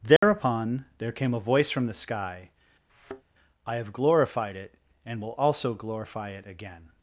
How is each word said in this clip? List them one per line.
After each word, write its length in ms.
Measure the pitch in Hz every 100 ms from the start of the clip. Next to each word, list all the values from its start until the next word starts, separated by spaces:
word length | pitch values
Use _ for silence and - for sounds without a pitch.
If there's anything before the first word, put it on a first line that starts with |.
Thereupon 800 | 110 156 208 202 127 113 113 127 131 _
there 140 | 113
came 220 | - 131
a 60 | 120
voice 300 | 104 135 147
from 160 | 143
the 80 | 120
sky, 560 | 104 - 110 92 90 92 _ _ _ _ _ _ - _ _ _ _
"I 100 | -
have 180 | 120 107
glorified 640 | 104 143 165 127 123 104
it 200 | 95 98 _ _ _
and 160 | 117 113
will 140 | 107 117
also 360 | 143 147 127
glorify 560 | 110 110 110 107 110 104
it 140 | 98
again." 460 | 98 90 101 87 82 _